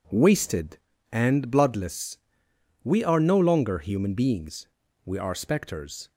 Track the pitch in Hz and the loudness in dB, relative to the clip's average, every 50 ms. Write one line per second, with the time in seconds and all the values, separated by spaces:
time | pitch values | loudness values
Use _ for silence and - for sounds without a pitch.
0 | _ - - 107 147 196 208 - - - - 90 78 76 - _ _ _ _ _ | _ -2 2 4 6 6 6 4 0 -4 -4 -6 -6 -8 -14 _ _ _ _ _
1 | _ _ - 113 117 123 135 143 135 120 123 143 143 135 110 104 92 85 - - | _ _ -2 0 2 2 2 0 0 2 2 2 2 2 0 -4 -6 -6 -8 -10
2 | - - - _ _ _ _ _ _ _ _ _ _ _ _ _ _ 120 180 220 | -12 -12 -14 _ _ _ _ _ _ _ _ _ _ _ _ _ _ 0 0 0
3 | - 175 165 160 156 170 196 196 180 170 170 156 127 107 92 82 76 90 98 98 | 2 2 2 2 4 4 4 4 4 4 4 2 2 0 -2 -4 -4 -4 -4 -2
4 | 98 101 98 101 127 135 117 87 78 76 - - - _ _ _ _ _ _ _ | -2 -2 0 0 0 0 0 -2 -4 -10 -14 -16 -18 _ _ _ _ _ _ _
5 | _ 92 92 95 95 92 90 - - - 151 147 - - 92 78 71 73 - - | _ -8 -6 -6 -4 -6 -6 -6 -4 -4 -6 -6 -4 -8 -10 -10 -10 -12 -14 -16
6 | - _ _ | -18 _ _